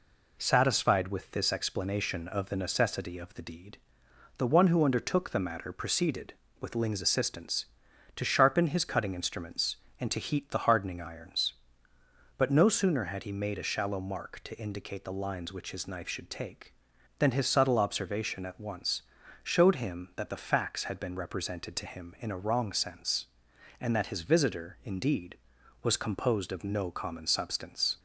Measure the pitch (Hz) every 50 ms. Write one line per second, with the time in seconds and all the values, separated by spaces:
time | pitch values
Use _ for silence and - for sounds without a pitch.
0 | _ _ _ _ _ _ _ - - - - 123 131 135 117 - - 117 104 95
1 | 90 95 98 92 - - - 98 95 - 98 92 - - - 101 92 95 101 104
2 | - - - 87 82 87 101 101 95 - 104 95 92 87 - - 120 107 - -
3 | 90 90 87 87 87 - - - 85 - 82 82 92 101 - - _ _ _ _
4 | _ _ _ - - - - - 135 120 139 170 190 180 170 165 156 139 127 120
5 | - - - 185 180 - - 104 92 87 82 82 - 90 87 - - 98 - -
6 | 180 165 123 78 69 - - _ _ _ _ _ - - - 117 117 110 107 95
7 | 87 - - 131 120 - - - 85 - - - - - _ _ _ _ _ -
8 | - - - - 123 - - - 135 135 - 170 175 151 143 180 - - - 120
9 | 107 98 92 87 - - - 92 85 85 - - - - - - _ - - -
10 | 127 113 - 110 - - 151 143 - _ - 110 - - 113 107 98 95 90 87
11 | 85 82 82 82 82 - - 98 98 - - - _ _ _ _ _ _ _ _
12 | _ _ _ _ - - _ - 135 131 139 147 180 226 214 - - 190 160 127
13 | 101 87 98 98 - 101 101 98 101 104 101 - - - - - 101 98 101 95
14 | 95 95 98 87 - - - - - - - - 110 107 98 104 - - 101 95
15 | - 95 95 95 98 98 95 90 87 85 95 92 - - - 90 - - 95 87
16 | 87 - - - - - - - 127 95 - _ - - _ _ _ _ _ _
17 | _ _ _ _ 156 135 113 139 127 - - 139 135 135 123 113 104 101 - -
18 | 98 87 101 107 107 - - - 92 92 92 - 101 104 92 87 - - - -
19 | - - _ - - - - - - - - - 175 190 170 131 120 95 87 87
20 | 90 - - - 90 - - - - - - 127 98 - - - - - 101 -
21 | - 90 90 92 87 - - 95 - - 90 87 - - 85 - - - - 95
22 | 85 87 87 - - 110 98 90 95 107 113 123 117 101 - - - 98 85 -
23 | - - - - - _ _ _ _ _ _ - - - - - 127 120 117 110
24 | 101 - 107 87 82 85 156 170 151 113 90 87 82 90 92 - - 113 95 92
25 | 90 139 151 98 87 87 - _ _ - _ _ _ - _ _ - 120 - -
26 | - 110 101 - - 127 113 104 92 - 95 85 - 98 101 104 98 87 - -
27 | - 90 82 82 80 - - - 90 - - - - 85 - - - - - -